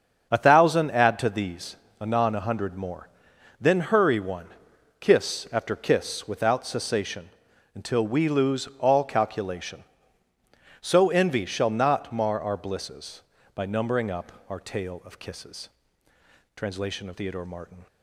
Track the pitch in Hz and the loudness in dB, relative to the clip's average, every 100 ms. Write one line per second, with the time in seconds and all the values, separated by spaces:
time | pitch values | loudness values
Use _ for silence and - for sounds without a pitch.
0 | _ _ _ 113 139 151 165 160 151 120 | _ _ _ 4 8 8 8 2 0 4
1 | 120 117 117 104 95 82 - - _ _ | 4 4 -2 -2 -6 -8 -14 -16 _ _
2 | 107 117 113 107 104 110 98 90 95 82 | -2 0 0 -2 -4 -4 -6 -6 -10 -10
3 | - _ _ _ - _ 131 185 165 214 | -16 _ _ _ -20 _ 2 2 2 4
4 | 180 113 95 90 85 - _ _ _ _ | 4 2 -2 -10 -12 -20 _ _ _ _
5 | - 147 - - - 113 - 107 - 117 | 4 4 4 -10 -4 -4 -4 -6 0 0
6 | - - - 101 113 127 - 120 - 110 | 0 -10 -10 -2 0 0 -4 -8 -2 -2
7 | 95 101 87 _ _ _ _ 98 - 123 | -2 -10 -16 _ _ _ _ -16 -2 -2
8 | 110 135 160 143 135 135 - - 127 139 | 0 0 2 2 2 0 -6 0 2 2
9 | 139 113 107 - 95 90 - - - _ | 2 0 0 -4 -6 -8 -10 -16 -20 _
10 | _ _ _ _ _ _ _ - - 175 | _ _ _ _ _ _ _ -16 2 4
11 | 185 175 185 127 90 - 117 110 135 139 | 6 4 2 0 -4 0 0 2 2 0
12 | - 117 110 107 104 101 98 95 - 73 | -2 -4 -2 -2 -4 -6 -6 -8 -8 -16
13 | - - _ _ _ - 98 110 117 123 | -18 -20 _ _ _ -8 -4 -2 0 -2
14 | 110 87 - - - 95 - 107 92 90 | -2 -6 -10 -20 -14 -12 -8 -8 -8 -12
15 | 95 - - - - - - _ _ _ | -16 -16 -16 -16 -18 -18 -20 _ _ _
16 | _ _ _ _ _ - 104 92 98 - | _ _ _ _ _ -8 -8 -6 -8 -8
17 | 98 87 98 90 90 87 85 90 87 _ | -12 -8 -8 -8 -12 -14 -16 -20 -20 _